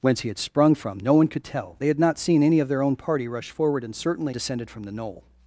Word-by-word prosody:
Whence 130 -4 +2
he 120 - -5
had 105 - -8
sprung 150 +1 +4
from 105 -7 -9
no 130 +8 +2
one 155 +1 +7
could - - -8
tell; 140 -2 -8
they 140 - -2
had 150 0 +1
not 165 -2 +3
seen 165 -4 +3
any 160 +2 +5
of 145 - 0
their 135 -1 -1
own 140 -1 +1
party 140 -3 -3
rush 120 0 -9
forward, 145 -5 -1
and 110 -2 -11
certainly 150 +1 -4
descended 120 -2 -6
from 110 -3 -14
the 100 - -12
knoll. 105 - -10
135 Hz, 285 wpm, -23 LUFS, 115-150 Hz, -, one